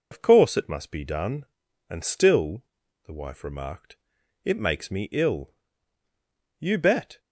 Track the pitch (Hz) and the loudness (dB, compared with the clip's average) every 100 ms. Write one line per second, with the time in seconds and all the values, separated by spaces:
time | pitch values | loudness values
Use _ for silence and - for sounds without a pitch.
0 | _ - - 233 160 - - 73 - 80 | _ -4 6 8 8 2 -4 -10 -8 -10
1 | 71 76 95 147 139 _ _ _ _ 85 | -6 -4 -4 -6 -12 _ _ _ _ -10
2 | - - 190 170 76 107 _ _ _ _ | -8 2 4 4 0 -10 _ _ _ _
3 | - 76 69 67 73 71 69 78 _ - | -16 -12 -12 -10 -12 -8 -10 -10 _ -20
4 | _ _ _ _ - 196 85 76 - 95 | _ _ _ _ -6 -2 -2 -4 -4 -8
5 | 107 139 160 82 67 _ _ _ _ _ | -4 -2 -2 -2 -10 _ _ _ _ _
6 | _ _ _ _ _ _ 165 202 165 233 | _ _ _ _ _ _ -4 2 2 2
7 | - - _ | -4 -20 _